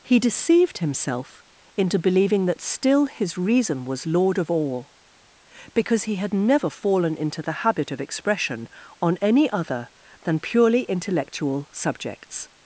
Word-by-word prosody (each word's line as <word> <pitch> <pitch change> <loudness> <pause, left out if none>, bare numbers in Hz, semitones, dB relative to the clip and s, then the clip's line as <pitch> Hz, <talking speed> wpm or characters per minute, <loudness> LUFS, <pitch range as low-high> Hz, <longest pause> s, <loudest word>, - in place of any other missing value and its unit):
He 250 -1 +5
deceived 335 - +3
himself 135 -5 -4 0.3
into 195 -1 +2
believing 190 +2 +3
that 175 - -1
still 280 +1 +3
his 205 -11 -5
reason 180 - +1
was 130 +4 -6
lord 185 +4 +2
of 175 -3 -1
all, 145 -7 -2 0.8
because 230 -1 +1
he 215 -1 -3
had 205 +2 -4
never 230 +9 +3
fallen 185 -6 0
into 155 +1 -4
the 160 0 -5
habit 160 -10 +1
of 140 - -6
expression 140 - -2 0.3
on 175 0 +2
any 250 +8 +5
other 130 -11 -4 0.3
than 165 -3 0
purely 235 +6 +4
intellectual 165 -6 -3
subjects. - - -6
185 Hz, 140 wpm, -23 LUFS, 155-220 Hz, 0.8 s, He